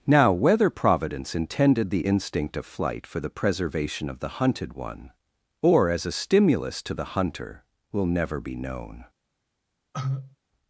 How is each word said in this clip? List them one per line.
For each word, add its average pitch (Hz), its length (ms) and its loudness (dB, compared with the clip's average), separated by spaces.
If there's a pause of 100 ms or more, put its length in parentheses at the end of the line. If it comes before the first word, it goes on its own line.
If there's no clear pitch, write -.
Now 135 240 6
whether 170 400 4
Providence 76 640 0
intended 113 560 2
the 92 160 0
instinct 95 500 0
of 65 80 -6
flight 60 420 -6
for - 140 -6
the 73 100 -6
preservation 80 800 -2
of 65 120 -10
the 71 100 -6
hunted 120 440 -2
one 64 380 -10 (500)
or 143 280 4
as 85 160 -2
a 87 60 -4
stimulus 131 680 2
to - 120 -6
the 73 100 -6
hunter, 76 580 -4 (300)
will 98 140 0
never 82 340 0
be 64 160 -8
known. 62 480 -10 (1700)